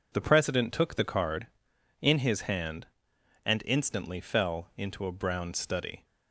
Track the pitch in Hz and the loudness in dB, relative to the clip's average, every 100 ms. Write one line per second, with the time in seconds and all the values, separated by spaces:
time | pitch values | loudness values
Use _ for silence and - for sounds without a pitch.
0 | _ 104 - 156 147 127 117 - 165 - | _ -4 6 6 6 0 0 0 -2 0
1 | - 101 82 80 - _ _ _ _ _ | 0 0 0 -4 -8 _ _ _ _ _
2 | 139 151 127 104 - 95 82 80 - _ | 2 2 2 -2 -2 -4 -4 -8 -14 _
3 | _ _ _ _ - 107 - 135 - 101 | _ _ _ _ -2 -2 2 0 0 -4
4 | 87 90 - 113 92 82 82 - 98 - | -4 -8 0 2 2 -2 -8 -8 -8 -4
5 | 95 92 95 90 87 - - 90 82 87 | -6 -2 -2 -2 -4 -6 -2 -2 -4 -10
6 | _ _ _ | _ _ _